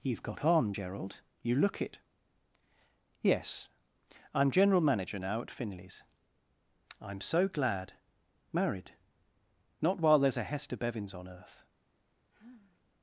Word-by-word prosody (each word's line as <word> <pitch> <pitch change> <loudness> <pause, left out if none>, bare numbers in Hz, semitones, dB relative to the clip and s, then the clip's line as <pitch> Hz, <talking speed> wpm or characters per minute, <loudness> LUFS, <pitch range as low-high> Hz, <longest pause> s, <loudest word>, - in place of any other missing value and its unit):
"You've 125 -5 -3
got 105 - -7
on, 155 -10 +4
Gerald. 95 -1 -6 0.2
You 120 +1 +1
look 190 +9 +2
it." - - -4 1.2
"Yes; - - +1 0.6
I'm 140 0 +4
general 190 +1 +6
manager 100 - +1
now 100 +5 -2
at - - -11
Finley's." 95 -6 -8 1.0
"I'm 100 0 -9
so 180 - +3
glad. 115 - -2 0.6
Married?" 95 -1 -1 0.9
"Not 175 +3 +1
while 155 -2 +7
there's 135 -1 +3
a - - 0
Hester 140 -4 -4
Bevins 110 -4 -4
on 90 0 -10
earth." 90 0 -16
120 Hz, 120 wpm, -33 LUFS, 95-150 Hz, 1.2 s, while